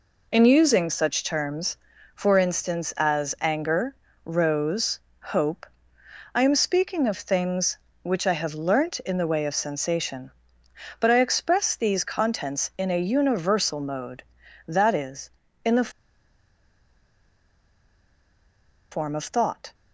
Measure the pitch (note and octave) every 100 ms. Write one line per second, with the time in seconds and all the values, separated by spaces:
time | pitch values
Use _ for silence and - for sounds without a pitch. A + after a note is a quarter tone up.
0 | _ _ _ A3+ A#3 C#4 D#4 G#3+ E3+ -
1 | D#3 - - D#3 C#3+ D3 F3 - _ _
2 | - - G#3 F#3+ F3+ E3+ - E3+ - -
3 | D3+ D3 C#3+ - D#3+ D#3 D#3 E3 B3+ _
4 | _ _ - E3 D#3+ D3+ D3+ G#3 - -
5 | _ _ - G3 D3+ E3+ - _ _ _
6 | - - - A#3+ C4 C#4+ - F4+ F#4 F4
7 | B3+ F#3+ - F#3 F3+ F3+ F#3 - _ _
8 | F3 F#3 G3 E3 D#3+ D#3 E3 A3+ E4+ -
9 | - F3+ E3 D#3 D3 - D3 C#3+ - E3+
10 | - C3 C3+ _ _ _ _ - - -
11 | A3+ A#3+ B3+ - - F#4 - - G#3+ F#3+
12 | - - A3+ A3+ C#3+ C#3+ - - F#3+ F3
13 | F3+ C4 C#4 A3 E3 G#3 - D3 C#3 C3+
14 | B2 B2+ _ _ - - - E3 G#3+ F3+
15 | C3+ C#3 - _ _ _ A3+ A#3+ A#3+ -
16 | _ _ _ _ _ _ _ _ _ _
17 | _ _ _ _ _ _ _ _ _ _
18 | _ _ _ _ _ _ _ _ _ -
19 | D3+ D3+ - A#3+ G3+ - - _ _